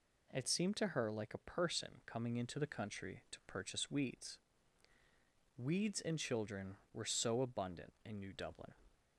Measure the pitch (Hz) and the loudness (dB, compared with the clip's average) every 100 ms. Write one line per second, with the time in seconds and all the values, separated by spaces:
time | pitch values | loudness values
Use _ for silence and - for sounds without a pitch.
0 | _ _ _ 131 - - 180 208 202 147 | _ _ _ -2 2 4 4 4 2 4
1 | 110 107 107 - - - 170 - - - | 2 0 -2 -6 -4 2 2 2 -4 -12
2 | - 117 117 120 120 135 147 - 104 - | -6 -2 0 0 0 0 -2 0 -2 -4
3 | 95 95 - - - - - - - 143 | -6 -8 -12 -16 -6 -6 -4 -4 0 2
4 | 131 - - - _ _ _ _ - - | 0 -2 -12 -12 _ _ _ _ -20 -20
5 | _ _ _ _ _ - 127 180 214 202 | _ _ _ _ _ -6 0 2 2 0
6 | - 160 - 117 107 98 95 98 - 120 | 0 0 2 2 2 -2 -4 -8 -10 -6
7 | 110 - 120 117 131 113 92 85 - - | 0 2 4 4 4 2 -2 -4 -10 -14
8 | - 104 98 - 82 - - - - _ | -8 -6 -6 -4 -6 -6 -14 -14 -20 _
9 | _ | _